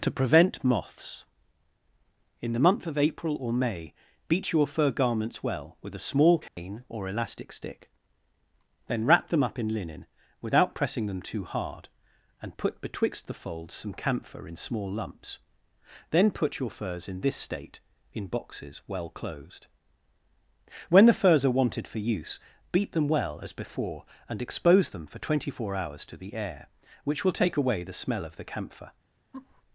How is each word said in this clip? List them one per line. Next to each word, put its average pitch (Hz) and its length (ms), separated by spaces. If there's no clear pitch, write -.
To 139 100
Prevent 147 520
Moths. - 600
In 117 120
the 117 60
month 175 280
of 147 100
April 151 420
or 117 140
May, 104 400
beat 180 240
your 151 140
fur 143 240
garments 117 540
well 82 400
with 101 100
a 98 60
small 156 400
cane 95 500
or 98 220
elastic 113 420
stick, - 400
then 113 180
wrap 160 220
them 151 160
up 120 160
in 113 80
linen, 87 380
without 135 320
pressing 123 340
them 95 140
too 101 220
hard, 92 460
and 95 160
put - 240
betwixt - 460
the 135 60
folds 85 420
some 101 180
camphor 95 540
in 85 80
small 104 340
lumps; 98 520
then 196 200
put - 300
your 120 100
furs 90 380
in 92 100
this 135 160
state - 460
in 101 140
boxes - 600
well 90 220
closed. 80 580
When 196 180
the 220 120
furs 160 260
are 127 120
wanted 120 320
for 113 100
use, 104 400
beat 104 220
them 151 160
well 87 340
as 101 80
before, 98 540
and 110 120
expose - 500
them 80 160
for - 120
twenty 151 320
four 101 240
hours 80 300
to - 120
the 95 180
air, 87 340
which 147 220
will 185 80
take 175 240
away 120 260
the 90 80
smell 107 320
of 80 140
the 95 80
camphor. - 480